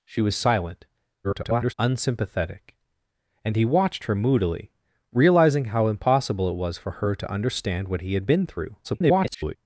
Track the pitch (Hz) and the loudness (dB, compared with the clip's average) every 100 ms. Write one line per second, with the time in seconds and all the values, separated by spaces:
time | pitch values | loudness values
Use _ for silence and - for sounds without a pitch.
0 | _ - 107 - - 113 87 87 - _ | _ 0 0 2 0 0 -2 -12 -20 _
1 | _ _ 98 - - 113 120 - 120 127 | _ _ -6 -4 -2 -2 -2 -2 -2 0
2 | - 117 104 - 87 98 - _ _ _ | -2 -2 -4 -4 -6 -8 -20 _ _ _
3 | _ _ _ _ 107 107 113 165 190 - | _ _ _ _ -4 0 2 2 0 -4
4 | - 101 120 131 90 82 - _ _ _ | -2 0 2 2 2 -2 -10 _ _ _
5 | _ 123 170 175 160 143 120 113 110 107 | _ 4 6 6 4 2 -2 0 0 2
6 | 135 131 - 98 92 87 90 85 - - | 2 2 0 -2 -2 -2 -4 -4 -10 -4
7 | 104 101 - 101 120 - 104 87 95 92 | -2 -2 -6 -4 -4 -4 -4 -4 -2 -4
8 | 92 98 101 170 180 - 82 - - - | -2 -2 2 0 0 -6 -8 -12 -8 0
9 | 170 185 190 - - - | 2 4 0 -4 -8 -8